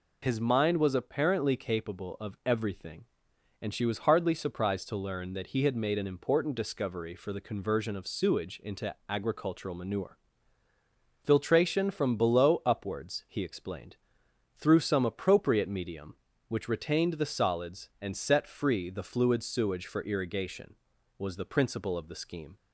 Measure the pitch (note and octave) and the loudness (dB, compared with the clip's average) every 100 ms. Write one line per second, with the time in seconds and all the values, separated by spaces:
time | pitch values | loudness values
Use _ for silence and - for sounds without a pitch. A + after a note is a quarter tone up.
0 | _ _ C3 A2+ A#2 B2+ D#3 F3 D3+ C3 | _ _ -2 0 2 4 4 4 4 2
1 | - - D#3 F#3+ C#3+ C3 - A2 G#2+ F#2 | -2 0 0 2 2 0 0 -2 -2 -8
2 | F2+ - G#2+ - - A#2 G#2+ F#2 E2 D#2+ | -10 -8 -10 -6 -2 0 0 -6 -12 -16
3 | - _ _ _ _ _ G#2 - A#2+ A2 | -20 _ _ _ _ _ -8 -2 -2 2
4 | - E3 E3 D#3+ C#3+ - G#2+ F#2+ - G#2 | 4 4 4 -2 -4 -2 0 0 -4 -6
5 | F#2+ F#2 F2+ F#2+ F#2 - C#3 B2 G#2+ G2+ | -4 -4 -6 -6 -4 0 0 0 0 0
6 | G2 F#2 - D3 D3 A2+ G#2 - G2 F2+ | -2 -6 0 0 0 -4 -6 -4 -4 -4
7 | E2 E2+ - G2 - G2+ G2 A2 A2 G2+ | -8 -8 -6 -8 -6 -6 0 0 0 -6
8 | - - G3+ A#2 E2+ - - F#2+ G#2+ - | -8 0 2 2 -2 -10 -10 -6 -8 -8
9 | - G#2 A2 - G2 F2+ F#2+ F2 F#2 G2+ | -6 -4 -2 -4 -6 -6 -8 -6 -2 -2
10 | F2+ - _ _ _ _ _ _ _ _ | -4 -14 _ _ _ _ _ _ _ _
11 | _ _ - C#3+ - E3 F3 G3+ G3 - | _ _ 2 2 6 4 6 0 -2 0
12 | C3+ A2 A#2 A#2+ C#3+ E3+ B2+ A#2 G2 D#2 | 0 2 4 6 6 4 0 0 -2 -8
13 | D#2+ - _ - F2 - - D#2 A#1 - | -8 -14 _ -6 -6 -8 -10 -10 -12 -20
14 | _ _ _ _ _ _ D3+ D#3+ - C#3+ | _ _ _ _ _ _ 6 6 6 2
15 | A#2+ - - G3 D3+ A2 F#2 G2 F2 D#2 | 2 0 4 4 6 2 2 -2 -4 -8
16 | D2+ - _ _ _ A2 - A2 - D3+ | -14 -20 _ _ _ -6 -2 -4 0 0
17 | F3 D#3 D3 - G#2 F2 F2 F#2 - _ | 0 0 -4 2 0 0 -6 -12 -20 _
18 | G2+ F#2 - C#3 - - C#3+ G#2+ F2+ F#2+ | -6 -6 2 2 2 -2 0 0 -2 -6
19 | - B2 B2 A#2+ - - G#2+ F#2 - G#2 | -6 0 2 2 0 0 0 -2 -4 -6
20 | - G2 F2+ G2 F#2 - - - _ _ | -2 -4 -2 -4 -6 -8 -16 -20 _ _
21 | _ _ G2 F2 F2+ - C3 G#2+ G2 F2 | _ _ -8 -6 -2 0 0 -2 -4 -4
22 | D#2+ F2 - E2+ C#2+ G2+ _ | -6 -14 -12 -12 -12 -18 _